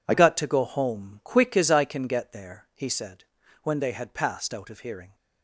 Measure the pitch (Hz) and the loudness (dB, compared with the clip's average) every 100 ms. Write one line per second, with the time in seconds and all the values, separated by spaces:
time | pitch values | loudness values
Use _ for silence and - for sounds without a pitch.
0 | - - 165 - 147 139 117 - 131 107 | 0 6 6 6 0 0 0 -2 -2 -4
1 | 98 104 - 247 247 190 156 151 143 139 | -12 -18 0 2 4 2 4 4 2 -6
2 | 127 123 - 107 92 92 _ _ 131 - | -4 -4 -6 -16 -16 -18 _ _ -6 -6
3 | 104 92 _ _ _ _ 156 151 135 113 | -8 -14 _ _ _ _ -4 -2 -4 -6
4 | 120 - 147 95 - 110 98 110 120 98 | -10 -4 -4 -4 -10 -10 -12 -12 -12 -12
5 | 92 _ _ _ | -14 _ _ _